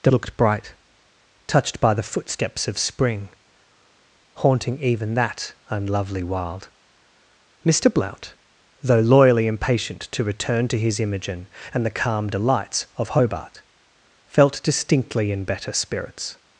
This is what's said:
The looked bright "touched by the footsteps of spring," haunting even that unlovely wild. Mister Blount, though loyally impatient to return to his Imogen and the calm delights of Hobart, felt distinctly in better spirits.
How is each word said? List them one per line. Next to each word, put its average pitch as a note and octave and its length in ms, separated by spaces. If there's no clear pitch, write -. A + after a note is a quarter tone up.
The C3+ 80
looked - 260
bright - 380
"touched - 320
by A2+ 160
the G#2 100
footsteps - 640
of G2+ 100
spring," G#2+ 520
haunting C3 420
even A2+ 380
that - 400
unlovely G2+ 520
wild. F2+ 480
Mister - 260
Blount, - 460
though B2 160
loyally A#2 480
impatient A2 540
to - 220
return A#2 440
to A#2+ 100
his A2 220
Imogen G2 500
and A#2+ 100
the A2 140
calm G#2+ 320
delights G#2+ 560
of A#2 140
Hobart, A2 540
felt - 340
distinctly B2+ 720
in G2 140
better - 280
spirits. - 640